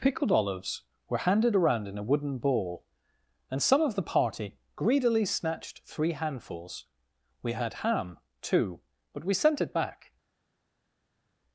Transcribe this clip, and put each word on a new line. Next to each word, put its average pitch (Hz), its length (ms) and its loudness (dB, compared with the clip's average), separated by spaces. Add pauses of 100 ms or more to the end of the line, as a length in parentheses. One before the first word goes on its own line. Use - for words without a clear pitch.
Pickled 262 300 2
olives 101 500 0 (280)
were 120 100 0
handed 214 360 2
around 127 320 2
in 101 120 -4
a 104 40 -4
wooden 139 360 0
bowl, 107 480 -2 (640)
and - 100 -2
some 285 220 4
of 262 100 0
the 190 80 -2
party 117 560 -2 (180)
greedily 233 500 2
snatched - 600 -6
three 165 280 -2
handfuls, 131 720 -6 (580)
we 120 80 -2
had 113 240 -4
ham, 117 420 -2 (240)
too, 104 380 2 (340)
but 147 100 -8
we 190 120 0
sent 311 260 2
it - 100 -2
back." - 400 -4 (1400)